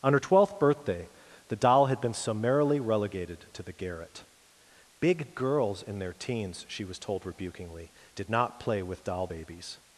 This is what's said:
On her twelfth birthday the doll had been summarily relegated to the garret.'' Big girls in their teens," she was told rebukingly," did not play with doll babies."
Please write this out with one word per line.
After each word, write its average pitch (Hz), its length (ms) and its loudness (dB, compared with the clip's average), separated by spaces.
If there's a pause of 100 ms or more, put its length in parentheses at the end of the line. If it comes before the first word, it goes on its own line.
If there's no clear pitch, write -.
On 139 100 6
her 143 60 6
twelfth 196 400 4
birthday 143 500 2 (380)
the 123 80 -2
doll 127 320 6
had 131 140 -2
been 117 120 0
summarily 135 680 2
relegated 101 720 -2
to 92 100 -14
the 90 100 -12
garret.'' 85 520 -10 (760)
Big 160 360 0
girls 127 460 0
in 101 180 -8
their 92 140 -6
teens," 104 560 -6
she - 160 -8
was 92 140 -12
told 95 260 -6
rebukingly," 85 680 -10 (240)
did 101 140 -8
not 117 300 2
play 104 240 -2
with 90 200 -8
doll 92 240 -4
babies." 85 540 -14 (180)